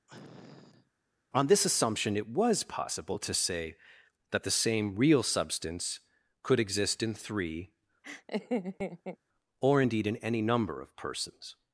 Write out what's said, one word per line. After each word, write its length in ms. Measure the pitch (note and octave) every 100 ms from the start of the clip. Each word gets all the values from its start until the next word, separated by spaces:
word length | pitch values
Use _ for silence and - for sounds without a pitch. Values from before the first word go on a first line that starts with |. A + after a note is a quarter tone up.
| _ - - - - - - - _ _ _ _ _
On 120 | B2+ C#3
this 180 | G3
assumption 520 | A#2+ - A#2 G#2+ A2+ G#2
it 120 | G#2+
was 340 | B2+ A#3+ G3
possible 560 | - - - - E2 F#2
to 140 | -
say 440 | F2+ - F2 D#2+ - - - _ _ _
that 120 | G2+
the 80 | G2
same 440 | - - A2+ G#2
real 280 | G2 C#3+ C#3+
substance 760 | - G2+ D#2+ - D#2+ F2 - - _ _ _ _
could 160 | - B2+
exist 440 | G2+ G2+ G2 -
in 120 | A2+
three, 560 | G#2 - G#2 E2+ D#2+ F#2+ _ _ _ - - - G#3+ - B3 F#3 - F#3 F3 F#3+ E3 _ _ _ _
or 220 | C3 C#3+
indeed 260 | B2+ A2 G#2
in 120 | A#2
any 240 | A2 A#2
number 400 | G#2+ A#2+ G2 C#2
of 120 | C2+ -
persons. 580 | - C2 - _ - - _